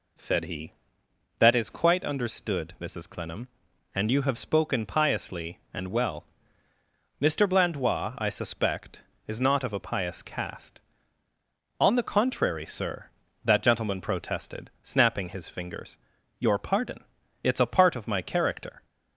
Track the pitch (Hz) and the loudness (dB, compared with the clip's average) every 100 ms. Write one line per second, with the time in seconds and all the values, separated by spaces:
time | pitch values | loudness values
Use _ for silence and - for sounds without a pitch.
0 | _ _ - 87 85 78 80 _ _ _ | _ _ -2 -2 0 -8 -10 _ _ _
1 | _ _ _ _ 117 120 110 - 170 180 | _ _ _ _ 6 6 -2 2 2 4
2 | 151 143 120 - - 92 80 - 85 90 | 0 -2 -2 -4 -2 -2 -2 -8 -8 -6
3 | - - 82 87 127 _ _ _ _ - | -8 -8 -6 -6 -10 _ _ _ _ -2
4 | 107 139 135 113 - 156 156 123 107 156 | 2 2 0 -4 0 2 2 -2 0 0
5 | 151 107 - 90 82 - _ 90 92 110 | 2 0 -4 -6 -8 -10 _ -8 -4 -2
6 | 117 78 _ _ _ _ _ _ _ _ | -2 -4 _ _ _ _ _ _ _ _
7 | _ _ 147 - 202 185 175 151 123 85 | _ _ 0 2 2 4 2 2 0 2
8 | 98 127 104 - 107 - 98 80 - - | -2 -2 -4 -2 -6 0 0 0 -8 -20
9 | _ _ - 110 131 139 120 104 - 110 | _ _ -8 0 2 2 0 -6 -4 -2
10 | 90 - - - 92 - - - _ _ | -2 -6 -10 -6 -6 -8 -18 -20 _ _
11 | _ _ _ _ _ _ _ _ 165 247 | _ _ _ _ _ _ _ _ 2 2
12 | 233 202 254 - 104 80 78 - 92 - | 0 0 0 0 0 0 -8 -6 -6 -6
13 | - _ _ _ 113 107 127 117 107 95 | -12 _ _ _ 2 4 6 4 0 -2
14 | 95 92 - 90 - - - _ - 135 | -2 -2 -2 -6 -6 -10 -12 _ -2 4
15 | 120 - 90 95 - - 87 - - - | 4 2 -6 -8 -8 -8 -8 -8 -10 -16
16 | _ _ _ _ 117 101 - 202 233 - | _ _ _ _ 2 2 2 0 0 -8
17 | _ _ _ _ 131 - 123 - 185 127 | _ _ _ _ -2 2 2 6 4 2
18 | 107 98 - 175 139 - - - _ _ | -2 -4 -2 -2 0 -4 -12 -16 _ _
19 | _ | _